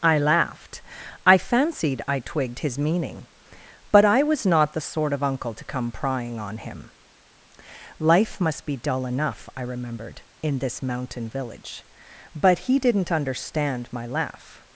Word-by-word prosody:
I 160 -2 +6
laughed. 150 +3 +1 0.4
I 185 0 +11
fancied 190 - 0
I 140 0 0
twigged 130 -1 -4
his 140 -4 -3
meaning. 160 +4 -2 0.6
But 205 0 +9
I 240 +7 +5
was 300 -5 0
not 155 -5 +4
the 160 - -3
sort 150 -1 -2
of 140 - -3
uncle 135 -4 -2
to - - -15
come 120 -3 -4
prying 125 -4 -4
on 105 0 -7
him. - - -12 1.1
Life 170 +9 +4
must 160 -5 -1
be 145 -2 -3
dull 130 +2 -2
enough, 130 +5 -3
I 130 - -7
remembered, 120 -2 -8 0.2
in 145 -4 -1
this 130 -1 -4
mountain 125 -2 -5
village. 125 0 -9 0.5
But 180 +3 +4
he 265 +1 +2
didn't 215 -9 +1
understand 140 -3 -2
my 120 -1 -7
laugh. 120 - -6
140 Hz, 155 wpm, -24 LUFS, 125-165 Hz, 1.1 s, I